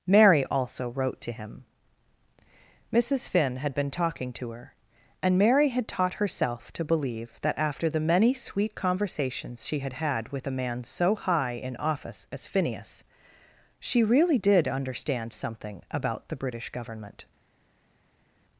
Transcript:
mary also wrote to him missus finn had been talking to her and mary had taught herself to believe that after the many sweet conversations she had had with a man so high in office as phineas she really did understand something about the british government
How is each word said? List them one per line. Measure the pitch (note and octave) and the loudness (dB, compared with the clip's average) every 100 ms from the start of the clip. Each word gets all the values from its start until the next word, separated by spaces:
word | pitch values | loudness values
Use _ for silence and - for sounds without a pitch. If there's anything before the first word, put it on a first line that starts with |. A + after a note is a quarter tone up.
| - | 6
mary | G3+ G#3+ D#3 - | 8 8 6 4
also | C3+ B2 - B2 | 0 0 -2 -4
wrote | C3 C3 - | -2 -2 -2
to | - | -6
him | A2 G#2+ - - _ _ _ _ _ _ _ _ _ _ _ _ | -6 -10 -12 -18 _ _ _ _ _ _ _ _ _ _ _ _
missus | A3+ A#3+ C#4 - | 2 2 0 2
finn | F3+ C3+ B2+ | 2 2 0
had | C#3+ | -4
been | C3+ C#3+ | -2 -4
talking | D#3 E3+ - B2+ | 0 -2 -2 -8
to | - A#2 | -6 -8
her | A#2 B2 _ _ _ _ _ | -8 -14 _ _ _ _ _
and | F#3 F#3 | 2 4
mary | G#3 C4+ D4 | 6 6 4
had | A#3+ A#3 | 0 -4
taught | - F#3 | -2 -2
herself | - G#3 - C3+ A#2+ - | 0 0 2 0 -2 -10
to | - | -8
believe | D3+ D#3+ C3+ A2+ A#2 - | 0 0 0 -4 -10 -4
that | D#3 - | -4 0
after | D3+ - E3 | -2 0 -2
the | D3+ | 0
many | D#3 F3 A#3 | 2 4 4
sweet | C4 - - G#3+ | 2 -2 0 -2
conversations | - F#3 F3+ G3+ - C3 - A#2+ A#2+ | -2 -2 0 -2 -2 -4 -4 -8 -6
she | - D3 | -4 -2
had | C3+ | -4
had | B2+ D#3 A#2+ A#2 | -4 -2 -2 -4
with | C#3 C#3 | -6 -4
a | C3 | -2
man | B2+ A#2+ | -2 -4
so | A#2+ - F3 | -4 0 2
high | G#3 - E3 B2+ A#2+ | 2 0 0 0 -4
in | C3 C3+ | -6 -4
office | D3+ D3 - - - | -2 -2 -6 -8 -6
as | C3+ - | -4 0
phineas | G3 D#3 G#2 G#2 - - _ _ _ _ _ _ _ | 0 0 -2 -4 -4 -6 _ _ _ _ _ _ _
she | - A#3+ | 0 2
really | G#3+ B3+ F4 C4 | 4 4 4 4
did | G3 G3 C3 | 6 4 4
understand | C3 C3 B2+ - B2 A2+ | -2 -4 -4 -2 -2 -2
something | - B2 A2+ G#2 G#3 _ | -2 -2 -6 -10 -12 _
about | D3 B2 A#2 - | -4 -2 -4 -6
the | C#3 | -4
british | C3 A#2 - | -4 -6 -8
government | B2 A#2 A2 G#2 - - _ _ _ _ _ _ _ _ _ _ _ _ | -8 -8 -10 -10 -14 -20 _ _ _ _ _ _ _ _ _ _ _ _